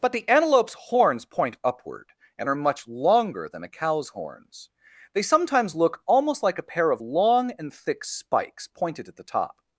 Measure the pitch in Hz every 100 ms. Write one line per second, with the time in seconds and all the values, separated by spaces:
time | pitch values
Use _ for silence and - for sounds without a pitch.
0 | 247 247 - 277 330 269 208 - - 247
1 | 190 120 - - 135 110 123 - - 58
2 | _ _ _ - 123 143 147 139 117 117
3 | 151 233 214 98 78 82 90 - 160 156
4 | 127 101 76 64 _ - - _ _ -
5 | - 202 208 320 349 269 208 156 165 -
6 | - 247 302 285 196 175 - 170 165 117
7 | 113 156 214 247 247 214 151 - - 139
8 | - - - 117 - - - - 170 -
9 | 110 - 90 110 87 - _